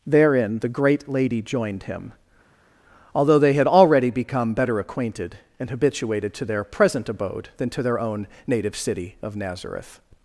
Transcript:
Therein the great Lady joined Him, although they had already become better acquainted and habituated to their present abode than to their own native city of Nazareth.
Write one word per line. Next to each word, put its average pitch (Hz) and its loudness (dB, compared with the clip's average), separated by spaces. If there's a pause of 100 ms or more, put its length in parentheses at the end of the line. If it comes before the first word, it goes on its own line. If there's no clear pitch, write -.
Therein 139 4
the 120 -4
great 139 0
Lady 131 -2
joined 107 -6
Him, 92 -12 (1040)
although 147 4
they 143 6
had 139 2
already 139 6
become 117 -4
better 120 0
acquainted 104 -6 (200)
and 123 -8
habituated 110 -2
to - -8
their 104 -4
present - 0
abode 101 -8
than 123 -4
to - -6
their 120 -2
own 104 -6 (180)
native 104 -2
city 95 -6
of 104 -10
Nazareth. 92 -10 (240)